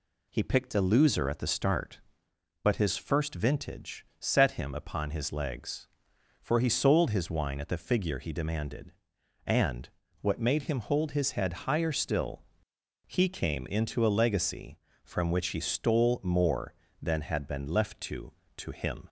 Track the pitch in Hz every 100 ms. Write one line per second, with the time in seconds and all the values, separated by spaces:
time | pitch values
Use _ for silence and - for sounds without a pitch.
0 | _ _ _ - - 131 - 104 95 117
1 | 151 - 69 73 82 - 98 85 - -
2 | _ _ _ _ _ _ 107 101 104 -
3 | - 143 139 92 113 147 - - 87 -
4 | - _ - - 135 - 71 69 - 82
5 | 76 76 71 76 69 60 - - - _
6 | _ _ _ _ - 117 123 - 135 160
7 | 160 104 85 80 73 69 73 85 - 120
8 | 87 67 82 78 78 80 73 55 - _
9 | _ _ _ _ - 117 87 60 - _
10 | _ _ 101 - 113 147 147 139 - 147
11 | 151 147 139 - 95 85 - 156 165 147
12 | - 104 62 53 - _ _ _ _ _
13 | _ - 185 185 85 71 65 104 113 -
14 | 113 104 117 98 - 55 52 - _ _
15 | - - 85 90 - - - - 117 113
16 | 120 123 90 87 87 62 57 _ _ _
17 | 85 80 78 78 69 69 69 95 107 -
18 | - 62 57 _ _ - - 71 80 58
19 | -